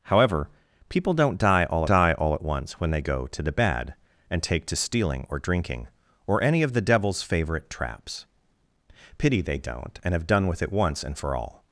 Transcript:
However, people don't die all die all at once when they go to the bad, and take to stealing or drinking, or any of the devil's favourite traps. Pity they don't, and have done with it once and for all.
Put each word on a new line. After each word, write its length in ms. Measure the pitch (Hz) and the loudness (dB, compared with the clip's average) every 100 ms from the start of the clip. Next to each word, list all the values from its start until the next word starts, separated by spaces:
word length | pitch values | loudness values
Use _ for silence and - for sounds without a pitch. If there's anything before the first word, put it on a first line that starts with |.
However, 460 | - 98 123 82 71 _ _ _ _ | 4 4 4 2 -4 _ _ _ _
people 240 | 180 190 | -2 0
don't 260 | 160 143 90 | 2 2 4
die 260 | 104 92 | 4 4
all 200 | 85 82 80 | 2 0 4
die 280 | 95 85 | 6 6
all 220 | 80 78 | 4 0
at 80 | 76 | 0
once 380 | 78 71 69 - | -2 -4 -6 -4
when 100 | 82 | -2
they 120 | 78 | -2
go 240 | 71 67 64 | -2 -4 -4
to 140 | - | -6
the 100 | 78 | -4
bad, 420 | 71 110 62 62 - _ _ _ | 0 0 0 -6 -14 _ _ _
and 120 | 87 | -4
take 240 | - 85 - | 0 -2 -2
to 100 | - | -6
stealing 500 | - 120 92 65 - | -2 -2 -2 -4 -6
or 80 | 71 | -6
drinking, 500 | 90 90 87 62 58 _ _ _ - | 0 -2 -2 -8 -10 _ _ _ -2
or 160 | 101 | 2
any 200 | 127 165 | 2 2
of 120 | 147 | 2
the 80 | 120 | 0
devil's 400 | 101 117 101 90 | 2 2 2 -4
favourite 480 | - 87 80 80 - | -2 -2 0 -4 -8
traps. 560 | - 62 55 - - - _ _ _ _ _ _ - - - | -10 -10 -10 -14 -16 -16 _ _ _ _ _ _ -20 -20 -2
Pity 240 | 147 120 | 0 2
they 160 | - 69 | -2 -6
don't, 420 | 64 60 - - | -6 -10 -12 -8
and 80 | 87 | -2
have 140 | 85 80 | -2 2
done 200 | 101 95 | 2 2
with 160 | 82 | -2
it 100 | - | -2
once 300 | 98 87 73 | 0 0 -2
and 140 | - 73 | -8 -6
for 180 | 71 | -4
all. 300 | 64 57 - _ | -4 -6 -14 _